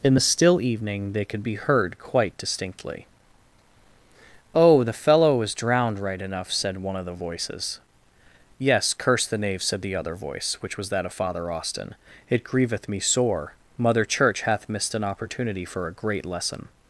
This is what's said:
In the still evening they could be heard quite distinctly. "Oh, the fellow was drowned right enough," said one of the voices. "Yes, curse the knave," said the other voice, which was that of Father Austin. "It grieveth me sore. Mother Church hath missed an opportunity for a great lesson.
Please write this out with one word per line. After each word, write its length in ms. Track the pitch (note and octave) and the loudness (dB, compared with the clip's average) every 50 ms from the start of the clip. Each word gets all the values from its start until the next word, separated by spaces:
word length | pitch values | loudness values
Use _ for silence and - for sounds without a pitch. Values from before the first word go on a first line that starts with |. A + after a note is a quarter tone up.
| - | 6
In 120 | C#3 C3+ | 6 6
the 60 | B2+ | 6
still 420 | - - - - D#3+ F3 F3+ - | 6 4 4 6 6 6 6 4
evening 500 | A2+ B2 A#2 A2 A2+ G#2 G2+ G2+ G2+ G2+ | 2 -2 -2 -2 -4 -4 -4 -4 -6 -4
they 140 | G2 G#2+ G2+ | -4 -4 -4
could 180 | - - G#2+ G2+ | -4 -6 -6 -4
be 120 | A#2 G#2+ | -6 -6
heard 420 | G2+ - - C#3+ B2 G2 F2 - | -4 0 2 2 2 2 0 -4
quite 400 | _ - - - C3 A2 F2 - | _ -14 0 2 2 2 2 -2
distinctly. 680 | - - - - - G2+ F#2 - - - - - - - _ _ _ _ _ _ _ _ _ _ _ _ _ _ _ _ _ _ _ _ _ _ _ - - - - _ _ - | -8 -8 -6 -6 -6 -6 -8 -10 -12 -12 -10 -10 -12 -14 _ _ _ _ _ _ _ _ _ _ _ _ _ _ _ _ _ _ _ _ _ _ _ -20 -20 -20 -20 _ _ 4
"Oh, 280 | E3 E3 E3+ D#3+ C3+ A#2+ | 6 8 8 8 8 6
the 100 | A#2 A2 | 2 -2
fellow 420 | - - D3+ D3+ D#3 E3 D#3 C#3 | 0 4 6 6 8 8 6 4
was 180 | A#2+ A2 G#2 - | 2 0 -2 -4
drowned 460 | - A2+ A#2 B2 B2 A#2+ A#2 G#2+ G2 | -2 0 2 2 2 2 0 -2 -2
right 220 | G2 G2 F#2+ F#2 | -4 -6 -6 -6
enough," 300 | F#2+ F#2+ F#2+ F#2 F#2 - | -6 -6 -6 -6 -6 -4
said 260 | - - - G2+ F#2 | -4 -2 -2 -4 -4
one 180 | F#2+ F#2 F#2+ F#2+ | -4 -6 -4 -4
of 100 | F#2+ F#2 | -4 -6
the 80 | F2+ F2 | -8 -8
voices. 680 | F2 F2+ E2+ E2+ E2+ - - - F2+ - - - - _ _ _ _ _ _ _ _ _ - _ _ _ _ - | -6 -6 -6 -6 -6 -8 -8 -8 -8 -8 -8 -10 -12 _ _ _ _ _ _ _ _ _ -20 _ _ _ _ -10
"Yes, 360 | _ C3 C#3 B2 G2+ - - - | _ 2 4 4 4 2 0 -4
curse 340 | - - C3 B2 A2+ - | 0 2 2 2 2 2
the 100 | - A2+ | -2 -2
knave," 240 | G#2+ G#2 G2+ F#2+ F#2 | -2 0 -2 -2 -2
said 200 | - - - G2 | -2 -4 -4 -2
the 140 | F#2+ G2 F#2 | -4 -4 -4
other 200 | F2+ - E2+ E2 | -4 -4 -4 -8
voice, 420 | F#2+ - D2 - - - - - - | -6 -8 -8 -8 -6 -6 -6 -6 -6
which 160 | - F#2+ - | -8 -8 -8
was 120 | - G2+ - | -8 -6 -2
that 160 | G2+ F#2+ F2+ | -2 -2 -2
of 80 | F2+ | -4
Father 380 | - - G#2 F#2 F2 F2 E2+ E2+ | -4 -4 -4 -4 -4 -4 -6 -6
Austin. 460 | E2+ D#2+ - - - - G1+ - - _ _ - - - _ _ | -6 -6 -6 -8 -8 -8 -10 -12 -14 _ _ -20 -20 -20 _ _
"It 140 | B2+ A2+ - | -2 -2 0
grieveth 440 | - - C3 B2+ A#2 A2+ G2 - | 0 2 2 2 2 0 -4 -4
me 120 | - G2+ F#2+ | -6 -6 -4
sore. 540 | - - - B2+ B2 A#2 G2 D#2+ D2 - - _ _ _ _ | -2 0 2 2 2 2 0 -2 -4 -8 -14 _ _ _ _
Mother 300 | - A#2+ A#2 A#2 A2+ G#2+ | 0 2 2 4 2 0
Church 360 | - - - C#3+ A#2+ G2 - | 0 2 2 2 2 2 0
hath 280 | - A2+ A2 G2+ - - | -2 -2 -2 -2 -2 -8
missed 240 | G#2+ G2+ - - - | -6 -4 -4 -4 -2
an 100 | A2 G#2+ | -2 -2
opportunity 600 | G2+ G2 - A#2 A2 - - B2 A2+ G2 F#2+ F2+ | -2 -4 -6 -8 -10 -6 -6 -4 -4 -4 -6 -8
for 220 | - - F#2+ F2 | -8 -6 -6 -6
a 80 | E2 F#2 | -6 -8
great 320 | - - G#2+ G#2 F2+ - | -4 -4 -2 -2 -2 -4
lesson. 420 | F2+ F2 F2 - - - - - - _ _ _ | -4 -6 -4 -4 -6 -6 -8 -12 -16 _ _ _